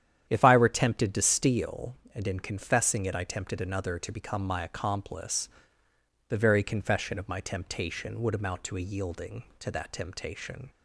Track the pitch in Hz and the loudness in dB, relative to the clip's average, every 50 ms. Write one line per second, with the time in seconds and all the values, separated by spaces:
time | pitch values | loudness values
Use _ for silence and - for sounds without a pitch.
0 | _ _ _ _ _ _ 113 107 - 131 123 123 117 113 - - 135 120 113 - | _ _ _ _ _ _ 2 8 10 10 10 10 8 6 6 4 2 2 2 2
1 | 120 101 - 101 - - - - - 135 123 107 80 - - - - 123 127 - | 0 0 2 2 2 2 2 4 4 4 4 2 0 -2 -6 -8 -8 -10 -10 -14
2 | _ - - - 98 101 95 95 - - 104 92 - - 131 120 - - - 110 | _ -12 -10 -4 -4 -2 -4 -4 -4 -6 -6 -8 0 2 2 4 4 2 0 0
3 | 95 92 90 90 90 - - 104 92 - - 92 95 92 95 95 95 95 87 85 | -2 -2 -2 -2 -4 -4 -6 -6 -4 -4 -4 -4 -4 -2 -2 -4 -2 -4 -4 -4
4 | - - 98 107 - - - 101 98 95 92 90 85 - - - - 104 101 101 | -6 -8 -10 -10 -6 -4 -4 -2 -2 -2 -2 -4 -4 -6 -8 -4 -2 -2 -2 -2
5 | - - - 85 85 - - - - - _ - _ _ _ _ _ _ _ _ | -4 -8 -10 -10 -6 -4 -4 -4 -4 -6 _ -20 _ _ _ _ _ _ _ _
6 | _ _ _ _ _ _ 120 104 113 110 104 104 101 - 113 104 - - 104 - | _ _ _ _ _ _ 0 4 6 6 6 6 4 2 -2 -2 0 0 0 0
7 | - - 104 98 101 - 90 95 - - - 92 87 - - - 95 82 - - | 0 -4 -6 -6 -4 -6 -6 -6 -6 -6 -6 -6 -6 -8 -6 -4 -4 -4 -4 -6
8 | - 104 104 107 117 127 113 104 104 95 90 90 - - 101 92 90 98 101 98 | -8 -8 -6 -2 -2 0 0 0 -2 -4 -4 -6 -6 -6 -6 -4 -4 -4 -4 -4
9 | 98 87 85 - 87 90 107 113 - - - _ - - 98 76 76 - - - | -4 -4 -6 -8 -10 -10 -10 -12 -12 -14 -20 _ -8 -6 -6 -6 -8 -6 -8 -8
10 | 92 80 - - - 78 - - - - - - 131 135 _ _ | -8 -8 -8 -8 -8 -8 -8 -8 -10 -10 -10 -12 -14 -16 _ _